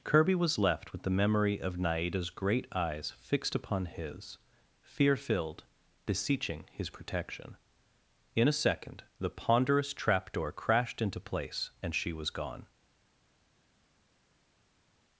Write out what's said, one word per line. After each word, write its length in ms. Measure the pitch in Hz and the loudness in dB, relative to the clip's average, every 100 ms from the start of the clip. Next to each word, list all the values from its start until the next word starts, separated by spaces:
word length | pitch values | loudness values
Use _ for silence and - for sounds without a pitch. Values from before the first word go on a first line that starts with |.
Kirby 300 | - 156 160 | 4 4 6
was 240 | 185 170 - | 2 2 4
left 380 | 98 80 - | 2 2 -4
with 100 | 95 | -4
the 60 | 95 | 0
memory 500 | 92 104 107 104 101 | 4 4 4 2 0
of 180 | 92 87 | -2 0
Naida's 520 | 90 82 87 92 87 | 0 0 0 -2 -4
great 440 | - 98 120 - | -2 0 0 -2
eyes 380 | 92 82 76 - | -2 -2 -4 -8
fixed 420 | - - 143 - | -12 -2 -2 0
upon 320 | 127 - 98 | -6 -2 -2
his, 520 | 90 - 78 85 - - _ _ _ _ | -2 -6 -8 -8 -14 -18 _ _ _ _
fear 320 | - - 143 | -20 2 4
filled, 480 | 135 - 101 80 78 - _ _ _ | 4 2 0 0 -8 -18 _ _ _
beseeching 600 | - 95 - 139 - 78 - | -2 -2 0 -2 -2 -6 -8
his 200 | - 90 | -6 -6
protection. 680 | - - 90 85 - - - _ _ _ _ _ _ _ | -6 -6 -4 -4 -10 -14 -18 _ _ _ _ _ _ _
In 120 | - 127 | 2 4
a 60 | |
second, 500 | 147 110 82 - - - _ | 4 0 0 -6 -14 -16 _
the 120 | 92 | -4
ponderous 640 | - - 117 131 143 139 | -2 2 4 6 2 0
trapdoor 560 | - - 95 - 92 76 | -2 2 2 0 -4 -4
crashed 500 | - - 117 123 - | -4 2 2 2 -2
into 180 | 104 - | -2 -4
place, 520 | - 87 - - - _ | -4 -4 -4 -6 -10 _
and 140 | 87 | -4
she 180 | 82 90 | -2 -4
was 160 | 80 78 | -4 -6
gone. 380 | - 71 - - _ _ _ _ _ _ _ _ _ _ _ _ _ _ _ _ _ _ _ _ _ _ _ _ | -4 -6 -8 -16 _ _ _ _ _ _ _ _ _ _ _ _ _ _ _ _ _ _ _ _ _ _ _ _